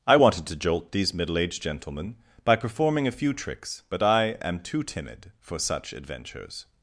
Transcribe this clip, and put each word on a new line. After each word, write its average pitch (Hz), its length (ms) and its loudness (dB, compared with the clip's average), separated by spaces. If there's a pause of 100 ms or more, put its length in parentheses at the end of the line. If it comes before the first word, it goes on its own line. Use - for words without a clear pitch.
I 135 100 8
wanted 110 320 6
to 85 80 -8
jolt 85 380 0
these 98 200 0
middle 85 240 -2
aged 87 240 0
gentlemen 73 540 -6 (300)
by 117 100 6
performing 147 520 0
a 120 40 0
few 143 220 -2
tricks - 560 -10
but 92 120 -4
I 110 400 4
am 87 200 -4
too 156 200 -4
timid 73 600 -10
for 82 180 -8
such - 340 -4
adventures. 65 760 -12 (160)